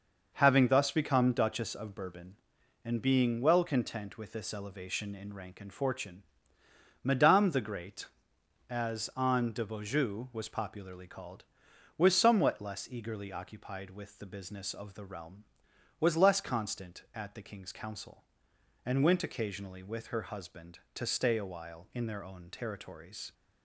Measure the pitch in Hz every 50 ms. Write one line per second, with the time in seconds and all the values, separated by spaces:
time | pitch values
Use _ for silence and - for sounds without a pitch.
0 | _ _ _ _ _ _ _ - 143 139 127 135 131 120 131 135 135 - - 156
1 | 147 - 143 127 123 127 120 120 113 110 - - - - - - 110 104 98 107
2 | 98 92 87 87 87 92 101 _ _ _ _ _ _ _ _ _ _ 117 120 117
3 | 104 131 135 131 127 120 117 117 123 147 175 180 175 - 147 127 117 - - 110
4 | 104 101 - - 107 98 - 110 101 - - 104 98 101 92 101 92 92 - -
5 | 107 101 101 98 101 104 101 98 92 90 - - 101 101 - - 139 131 123 -
6 | - 101 87 98 101 _ _ _ _ _ _ _ _ _ _ - - _ _ _
7 | - 131 135 127 143 156 180 202 208 185 135 135 110 110 104 90 85 101 - -
8 | - - _ _ _ _ _ _ _ _ _ _ _ - 123 120 117 117 113 110
9 | - - _ 131 131 131 127 123 120 117 107 120 113 95 110 107 104 104 123 151
10 | 139 107 98 107 127 127 117 110 107 - - - 107 95 - 104 95 92 92 90
11 | 92 87 - 98 90 87 95 107 - _ _ _ _ - - - - - _ -
12 | 165 190 180 - - 233 233 202 151 127 - - 104 101 98 - - - 131 120
13 | 104 113 110 101 101 98 92 87 92 - 110 - - - 98 95 98 92 95 101
14 | 101 - - - - 95 101 101 92 - 104 101 92 - - 90 104 101 - -
15 | 101 92 95 85 82 82 92 104 - _ _ _ _ _ _ _ _ _ _ _
16 | 156 170 156 165 185 196 190 - - - 131 117 107 107 - - 95 87 87 -
17 | - _ - 113 104 98 _ 107 101 - 107 98 95 - - - - 110 107 -
18 | - 85 - - _ _ _ _ _ _ _ _ _ _ _ _ _ 127 127 135
19 | 135 165 185 180 - 147 - - 113 104 95 - 101 95 92 92 92 98 110 117
20 | - - - 113 101 - 110 101 90 - - 90 82 85 85 - _ _ _ -
21 | 156 - - - - 120 117 110 101 95 90 82 82 85 82 82 85 _ _ 123
22 | 120 110 107 104 85 95 95 90 87 87 - - 123 110 104 95 - - 87 78
23 | 80 90 104 - - - _ _ _ _ _ _